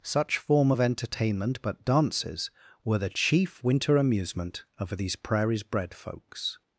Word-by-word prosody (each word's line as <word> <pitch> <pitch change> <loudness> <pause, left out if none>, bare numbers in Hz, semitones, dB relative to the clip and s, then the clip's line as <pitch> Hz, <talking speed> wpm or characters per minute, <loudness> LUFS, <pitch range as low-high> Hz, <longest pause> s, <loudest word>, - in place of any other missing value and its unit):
Such 150 +1 +1
form 145 -2 +4
of 130 -2 +3
entertainment 115 -1 -1
but - - -6
dances 140 +1 +1 0.3
were 110 -1 +1
the 100 -2 -3
chief 170 -3 +1
winter 140 +3 +4
amusement 95 -9 -1
of 100 0 -6
these 95 -2 -2
prairies 110 0 -1
bred 105 -5 -4
folks. - - -8
115 Hz, 140 wpm, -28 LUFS, 100-135 Hz, 0.3 s, form